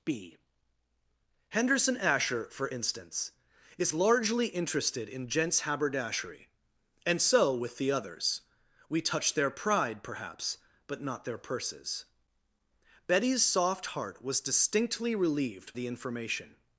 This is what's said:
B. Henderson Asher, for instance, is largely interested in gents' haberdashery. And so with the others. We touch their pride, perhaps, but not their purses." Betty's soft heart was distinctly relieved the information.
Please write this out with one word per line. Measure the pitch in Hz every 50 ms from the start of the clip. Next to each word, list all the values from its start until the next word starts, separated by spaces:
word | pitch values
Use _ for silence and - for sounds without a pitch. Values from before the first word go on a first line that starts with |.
| _
B. | 165 143 107 92 85 80 _ _ _ _ _ _ _ _ _ _ _ _ _ _ _ _ _ _ _ _ _ _ _
Henderson | - 208 240 254 277 254 - 269 247
Asher, | 254 196 175 - 160 - - 127 117 107 -
for | - - 135
instance, | 131 131 123 110 - - - 90 82 - - - - _ _ _ _ _ _ _ - -
is | - 175 156 156
largely | 156 185 214 233 247 220 208 226 240 240
interested | 196 - 180 175 - - 147 - - - 127 107 -
in | 107 131 127
gents' | 120 113 156 160 170 - -
haberdashery. | - 156 147 139 147 143 131 135 120 110 101 - - 92 85 - - _ _ _ _ _ _ _ _ _ _ _ _
And | 175 175 170
so | - - 254 247 196 139 131
with | 120 120 117 -
the | - 135 131
others. | 139 131 107 92 82 78 - - - - _ _ _ _ _ _ _ _ _ _
We | 156 165
touch | 156 - 165 151 - - -
their | 156 143 135
pride, | - - - 214 208 185 143 120 110 104 -
perhaps, | - 107 98 110 85 82 - - - - - _ _ _ _ _
but | - 143 -
not | 143 139 123 - -
their | 127 117
purses." | 101 - - 131 113 - - - 69 69 - - - - _ _ _ _ _ _ _ _ _ _ _ _ _ _ _ _ _ _ _ _
Betty's | - 175 196 233 254 262 240 -
soft | - - 190 175 180 190 - -
heart | - - 147 117 98 87 - -
was | 131 131 -
distinctly | - 143 127 - - - - 214 233 226 - - 233 233 226
relieved | 202 180 165 147 147 139 120 98 92 - -
the | - 123 123 123
information. | 123 113 - 127 120 120 117 110 - - - - - _ _ _ _